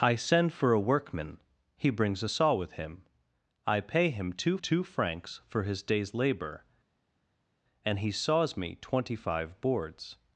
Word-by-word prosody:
I 120 - +6
send 170 +8 +4
for 135 -7 +3
a 110 - +5
workman; 100 - -1 0.4
he 145 - +3
brings 105 -5 0
a 110 - -1
saw 155 +7 +4
with 90 - -3
him; 80 +3 -9 0.6
I 105 -1 +3
pay 165 - +3
him 95 -8 -5
two 170 - 0
two 175 -2 +1
francs 95 - -4
for 110 -3 -1
his 100 -1 -3
day's 105 0 -1
labor, 130 +3 -1 1.2
and 105 -2 0
he 105 0 -1
saws 155 - +2
me 85 -3 -6
twenty 130 -2 -2
five 85 -4 -4
boards. 115 -12 -3
110 Hz, 160 wpm, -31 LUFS, 95-140 Hz, 1.2 s, I